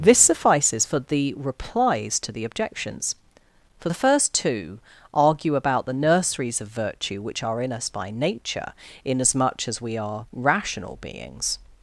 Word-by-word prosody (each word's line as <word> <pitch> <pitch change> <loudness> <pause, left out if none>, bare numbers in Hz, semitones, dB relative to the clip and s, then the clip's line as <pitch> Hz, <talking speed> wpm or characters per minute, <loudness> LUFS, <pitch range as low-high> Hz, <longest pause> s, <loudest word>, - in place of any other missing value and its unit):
This 230 +6 +9
suffices 145 -8 +7
for 150 - -2
the 140 0 -2
Replies 135 - -1
to - - -6
the 110 - -9
Objections. 220 - -4 0.6
For 170 - -4
the - - -1
first 275 +9 +4
two - - -1 0.3
argue 150 0 +3
about 135 -2 0
the 130 - -4
nurseries 145 -5 +1
of 105 - -11
virtue 105 -3 -5
which 110 - -7
are 115 +1 -3
in 125 0 -3
us 115 +1 -4
by 100 -1 -8
nature, 115 +1 -4 0.4
inasmuch 130 0 +2
as 115 -2 -5
we 115 -1 -6
are 105 +1 -7
rational 140 +4 -1
beings. - - -5
130 Hz, 150 wpm, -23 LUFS, 115-150 Hz, 0.6 s, This